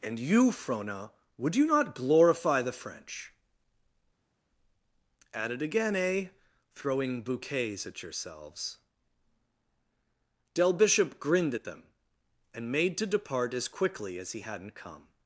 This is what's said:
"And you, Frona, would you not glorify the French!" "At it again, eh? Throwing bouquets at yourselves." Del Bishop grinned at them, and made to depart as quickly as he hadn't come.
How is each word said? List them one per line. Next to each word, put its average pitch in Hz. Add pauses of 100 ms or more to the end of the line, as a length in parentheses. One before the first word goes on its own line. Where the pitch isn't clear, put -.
"And 113
you, 220
Frona, 104 (260)
would 151
you 285
not 294
glorify 156
the 123
French!" - (2000)
"At 113
it 127
again, 208
eh? 185 (480)
Throwing 131
bouquets 117
at -
yourselves." 78 (1700)
Del 180
Bishop 185
grinned 156
at 113
them, 85 (720)
and 117
made 160
to -
depart 123
as 127
quickly 107
as 92
he 110
hadn't 104
come. 76 (160)